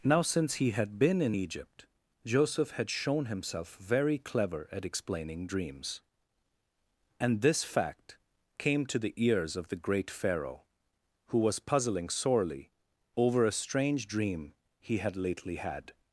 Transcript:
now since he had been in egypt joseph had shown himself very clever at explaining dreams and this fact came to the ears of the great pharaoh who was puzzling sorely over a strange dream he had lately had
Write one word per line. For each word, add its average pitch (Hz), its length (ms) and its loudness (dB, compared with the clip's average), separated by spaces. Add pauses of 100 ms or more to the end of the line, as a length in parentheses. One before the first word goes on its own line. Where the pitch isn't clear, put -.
now 160 200 6
since 160 320 0
he 127 160 2
had 104 260 -2
been 175 240 4
in 117 140 2
egypt 90 520 -6 (400)
joseph 143 460 2
had 113 180 -4
shown 147 360 0
himself 92 520 -6
very 139 400 2
clever 92 540 -2
at 95 140 -6
explaining 85 600 -4
dreams 85 560 -6 (1160)
and 120 220 2
this 151 240 4
fact - 520 -4 (400)
came 143 300 0
to 131 120 -2
the 107 180 -2
ears 104 400 2
of 90 100 -6
the - 80 -4
great 98 340 0
pharaoh 78 540 -4 (640)
who 117 120 0
was 110 200 2
puzzling 110 500 0
sorely 92 640 0 (460)
over 120 280 4
a 110 60 4
strange 139 560 -2
dream 92 460 -2 (260)
he 110 200 -2
had 95 180 -2
lately 92 400 -4
had 71 360 -8 (200)